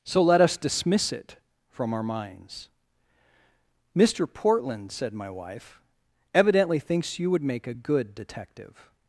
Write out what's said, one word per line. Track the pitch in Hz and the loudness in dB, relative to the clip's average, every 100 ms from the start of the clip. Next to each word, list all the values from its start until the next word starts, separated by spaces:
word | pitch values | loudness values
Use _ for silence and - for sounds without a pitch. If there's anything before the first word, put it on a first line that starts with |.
So | - 185 | 0 4
let | 175 175 | 6 8
us | 175 - | 6 4
dismiss | 147 - 175 202 - | -4 -2 0 0 -2
it | - - - _ _ _ | -8 -12 -20 _ _ _
from | - 117 | -8 -4
our | 113 | -4
minds." | 110 110 101 92 92 - - _ _ _ _ _ _ _ _ _ _ _ _ | -4 -6 -8 -14 -18 -20 -20 _ _ _ _ _ _ _ _ _ _ _ _
"Mister | 170 226 - | 2 2 2
Portland," | 160 - 214 226 127 110 98 | -6 0 0 0 -2 -8 -10
said | - 123 | -8 -8
my | 104 98 | -8 -10
wife, | 92 87 104 - - _ _ _ _ _ | -10 -12 -14 -16 -20 _ _ _ _ _
"evidently | 180 202 196 180 156 | 4 4 4 2 0
thinks | - 175 - - | 0 -4 -2 -6
you | 180 | -2
would | 180 | -2
make | 143 123 127 | -2 -6 -8
a | |
good | 117 120 147 107 | -10 -2 0 -2
detective." | 101 104 - 101 - 101 - - _ | -12 -14 -14 -14 -16 -20 -20 -20 _